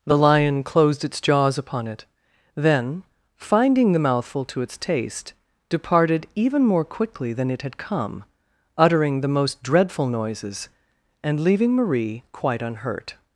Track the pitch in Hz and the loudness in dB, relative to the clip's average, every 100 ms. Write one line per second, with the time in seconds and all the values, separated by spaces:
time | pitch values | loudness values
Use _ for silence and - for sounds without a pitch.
0 | - 147 147 151 147 139 135 170 151 143 | 2 4 6 6 4 0 0 2 2 2
1 | 151 - - 143 139 135 - 127 113 110 | -6 -4 0 2 2 -2 -6 -8 -8 -10
2 | - _ _ _ _ - 156 143 120 175 | -16 _ _ _ _ 0 2 2 0 -8
3 | - _ _ _ - 208 269 262 233 170 | -14 _ _ _ 0 2 4 4 4 2
4 | 143 123 - 139 131 131 123 - - 151 | 2 0 -2 -8 -6 -6 -8 -8 -4 -4
5 | 113 - - _ _ _ _ 165 - 170 | -4 -10 -16 _ _ _ _ -6 2 2
6 | 165 160 - - 240 285 247 180 151 - | 4 0 -4 -4 -2 2 2 2 -2 -6
7 | 220 - 123 117 131 127 135 - - 185 | -6 -4 -6 -2 -4 -4 -8 -12 -8 -6
8 | 104 104 - _ _ _ _ - 165 165 | -6 -8 -16 _ _ _ _ 2 4 4
9 | 147 135 143 143 139 - 127 160 185 - | 2 0 0 0 -2 -4 0 2 2 -2
10 | 131 117 110 107 104 98 - _ _ _ | -2 -2 -4 -6 -10 -12 -14 _ _ _
11 | _ _ 151 147 165 196 240 254 226 127 | _ _ -4 0 0 2 2 0 0 -2
12 | 110 113 _ - 143 117 117 110 120 98 | -2 -8 _ -4 -2 -2 -4 -6 -6 -8
13 | - - _ | -10 -20 _